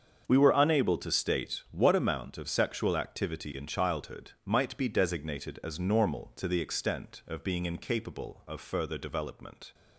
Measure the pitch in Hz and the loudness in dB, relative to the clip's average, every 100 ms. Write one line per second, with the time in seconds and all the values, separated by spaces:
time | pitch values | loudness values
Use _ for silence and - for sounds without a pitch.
0 | _ _ - 131 139 139 151 151 101 85 | _ _ 4 8 8 8 4 4 4 2
1 | 82 - - 71 58 - - 82 127 185 | 0 -2 0 0 -2 -10 -8 2 4 4
2 | 117 69 60 - 73 - 104 - 104 82 | 2 -2 -6 -8 -4 0 0 0 0 0
3 | - - 90 80 76 67 71 - 92 80 | -2 -4 -4 -4 -6 -8 -6 0 0 0
4 | 67 - - - - 113 135 - 131 101 | -6 -14 -14 -16 -2 0 0 -2 0 2
5 | 90 87 78 71 - 71 - 76 92 110 | 2 2 -4 -6 -8 -8 -8 -2 2 4
6 | 101 64 - - 90 87 78 - 113 76 | 2 0 -8 -6 0 0 0 -2 -2 -4
7 | - - - 80 98 90 87 85 - 117 | -8 -18 -10 -6 -2 0 -2 -4 -2 -4
8 | - 71 58 - - 78 - 92 78 76 | -2 -8 -8 -10 -12 -12 -4 -2 -2 -4
9 | 78 78 76 - 50 50 - _ _ | -4 -4 -4 -8 -16 -16 -20 _ _